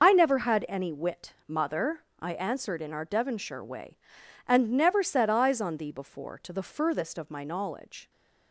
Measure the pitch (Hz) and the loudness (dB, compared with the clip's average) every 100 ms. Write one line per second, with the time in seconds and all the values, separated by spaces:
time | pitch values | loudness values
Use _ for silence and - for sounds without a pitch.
0 | 339 381 311 269 247 214 202 196 180 143 | 8 8 6 4 2 0 0 -4 -4 -2
1 | 170 - - _ - 160 147 156 247 330 | -4 -4 -16 _ -6 -2 0 0 -2 -4
2 | _ _ 180 170 190 262 - 165 151 151 | _ _ -8 -4 -4 -4 -4 -6 -6 -8
3 | 160 208 254 220 - 131 110 123 - _ | -2 -2 -2 -4 -6 -10 -8 -10 -12 _
4 | _ - - - - 247 220 254 330 403 | _ -20 -20 -20 2 4 4 4 4 4
5 | 370 262 214 220 262 240 190 156 151 139 | 2 2 2 4 2 2 -4 -4 -8 -10
6 | 139 - - - - 175 180 - 320 226 | -12 -12 -12 -12 -8 -8 -8 -2 0 0
7 | 165 - 147 147 143 175 196 143 - - | -4 -8 -8 -8 -6 -4 -4 -6 -14 -18
8 | - _ _ _ _ | -20 _ _ _ _